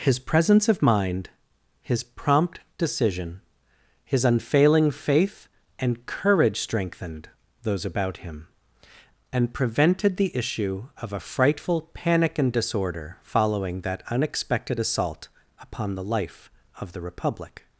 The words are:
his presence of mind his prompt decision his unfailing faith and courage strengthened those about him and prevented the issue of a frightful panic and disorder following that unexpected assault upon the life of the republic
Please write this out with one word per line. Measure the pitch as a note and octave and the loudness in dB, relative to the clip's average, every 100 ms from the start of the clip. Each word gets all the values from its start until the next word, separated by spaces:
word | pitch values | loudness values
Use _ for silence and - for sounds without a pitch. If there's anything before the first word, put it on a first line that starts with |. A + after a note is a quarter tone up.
his | - B2+ | 2 0
presence | - D#3+ E3 G#3 A3 | 0 0 6 6 6
of | F#3+ | 2
mind | C3 G#2 F#2+ F#2 F#2 _ _ _ _ _ | 4 4 2 -2 -6 _ _ _ _ _
his | - B2 | -4 -4
prompt | - - - D3+ F3 - _ - | -4 -8 0 2 2 -6 _ -4
decision | E3 - A2+ F2+ E2+ F2+ _ _ _ _ _ _ | -4 0 0 0 -8 -10 _ _ _ _ _ _
his | _ C3 | _ 0
unfailing | B2 A#2 - C#3 D3 D#3 D#3 | 2 2 2 4 6 6 2
faith | C3+ - C#3+ G3 - - _ _ - | 0 0 2 2 -4 -20 _ _ -4
and | B2+ A#2+ - | -2 -2 -8
courage | - G3+ F#3+ A#2+ G2+ | -2 2 4 4 0
strengthened | - A2 F#2 - F2+ D#2 - _ _ _ | -4 -4 -4 -6 -10 -10 -14 _ _ _
those | A2+ G2 | -4 -4
about | F#2+ G#2 F#2+ F#2 | -2 -2 -4 -6
him | E2+ D2+ D#2 _ _ _ - - _ _ _ | -12 -12 -16 _ _ _ -20 -20 _ _ _
and | B2+ A#2+ | -2 -2
prevented | - B2 A2+ D#3 F#3 G3+ F3+ | 0 -2 2 2 4 0 2
the | G3 | -2
issue | B2+ - - G2+ F#2+ A#2+ - | -2 -4 -2 -2 -4 -8 -12
of | G#2 | -8
a | G2 | -8
frightful | - - C3 D#3 - E3 - | -8 2 2 2 -2 -2 -4
panic | - E3+ E3+ E3 - | -6 0 2 2 2
and | C3 | 0
disorder | A#2 - G#2+ F#2+ E2 D#2 - | 0 -2 -2 -2 -4 -10 -14
following | - A#2 G#2+ G#2 F#2+ F2+ | -2 0 2 0 -2 -4
that | F#2 F#2 - | -6 -6 -4
unexpected | A#2+ D3 - - A#2 - A2+ | -2 -2 -4 -4 -4 -2 -4
assault | A2 - F2+ D2+ - _ _ _ | -2 -2 -4 -6 -16 _ _ _
upon | - - G#2 F#2+ | -14 -6 -4 -4
the | |
life | F#2+ A2+ F2 - - _ _ - | -4 -4 -4 -10 -20 _ _ -12
of | F#2 | -10
the | F2 | -8
republic | F2 - D3+ A2 E2+ - _ | -10 -4 -6 -6 -12 -16 _